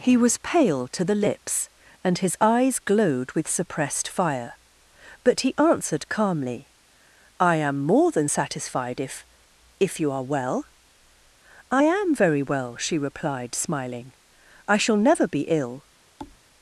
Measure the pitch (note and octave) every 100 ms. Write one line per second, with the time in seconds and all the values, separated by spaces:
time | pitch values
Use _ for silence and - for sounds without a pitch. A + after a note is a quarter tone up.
0 | - B3 A#3+ - - F4 B3 C3+ B2+ -
1 | F3+ G#3 G3 A2+ - - - _ - -
2 | F#3 F3+ F#3 - A3 A#3 C4 - - G#3
3 | G3 B2+ C3 E3+ D#3 - F3+ - C#3 -
4 | - - F3 C3 A#2+ - _ _ _ _
5 | - - B3 - C4 - D#4 D#3+ - D3+
6 | - - G#2 E3 B2+ A#2+ - _ _ _
7 | _ _ _ _ F3+ D#3+ D3 C#3 C#3+ A#3+
8 | F4 E3+ D3 - C#3 D#3+ - C#3 B2 B2
9 | C3+ - - _ _ _ _ _ G3 -
10 | D3 C3+ B2+ C#3+ B2+ G3+ - _ _ _
11 | _ _ _ _ _ - _ B3+ D4+ F#4+
12 | F#4+ C#4+ F#3 D3 C#3 C#3 B2 A#2+ - E3
13 | C#3 - D#3+ C3+ A#2+ - - D3 B2+ B2
14 | B2+ _ _ _ _ - - G#3 - G#3+
15 | A#3 F4 C4+ C#3+ C#3+ D#3+ B2 C3 _ _
16 | _ _ - _ _ _